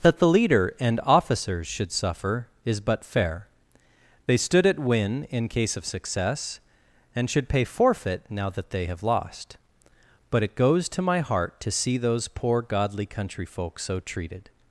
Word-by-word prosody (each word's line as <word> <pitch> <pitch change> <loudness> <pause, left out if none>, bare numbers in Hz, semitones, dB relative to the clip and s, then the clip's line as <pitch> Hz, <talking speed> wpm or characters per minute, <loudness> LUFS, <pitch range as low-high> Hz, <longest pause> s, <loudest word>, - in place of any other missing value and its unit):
That 170 -1 +7
the 175 - +7
leader 185 - +5
and 115 -2 +1
officers 100 - +3
should 90 +3 -4
suffer 100 +4 -2 0.2
is 115 -3 0
but 105 - -1
fair. 85 +5 -1 0.8
They 125 - +5
stood 180 +8 +4
at 195 -4 +5
win 120 -1 0
in 120 -3 -2
case 115 -4 -1
of - - -9
success, - - -3 0.6
and 120 0 -1
should 145 -4 0
pay 135 -3 +3
forfeit 120 - +1
now 100 -2 -4
that - - -8
they 95 -2 -3
have 90 -1 -8
lost. - - -2 0.7
But 120 -2 +2
it 105 0 -4
goes 155 +7 +4
to - - -3
my 180 -1 +2
heart 115 - -2
to - - -4
see 125 0 +1
those 120 -3 0
poor 120 +4 0
godly 105 -2 -2
country 95 -2 -7
folk 85 0 -8
so 95 -1 -3
treated. 90 +2 -10
115 Hz, 170 wpm, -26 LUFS, 95-130 Hz, 0.8 s, That